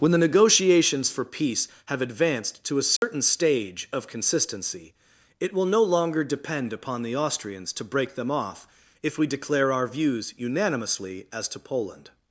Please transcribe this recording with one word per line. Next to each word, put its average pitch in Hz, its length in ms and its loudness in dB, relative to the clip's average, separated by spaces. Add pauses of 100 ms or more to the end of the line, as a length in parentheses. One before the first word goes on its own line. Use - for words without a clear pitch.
When 147 80 4
the 170 180 6
negotiations 175 840 6
for 131 120 -4
peace - 440 -2 (180)
have 135 160 -4
advanced 123 640 -2
to 139 160 0
a 135 40 0
certain - 380 0
stage 120 720 0
of 131 140 -6
consistency, 98 880 -2 (440)
it 185 140 -4
will 190 140 2
no 220 160 4
longer 170 400 2
depend 135 500 -4
upon 120 300 -6
the 117 120 -6
Austrians 104 580 -4
to - 100 -6
break 127 320 -2
them 123 160 -4
off 113 360 -6 (360)
if 156 160 -4
we 156 80 2
declare 139 440 0
our 127 160 0
views 127 480 -2
unanimously 120 960 -4
as 113 180 -6
to - 100 -10
Poland. 92 500 -6 (220)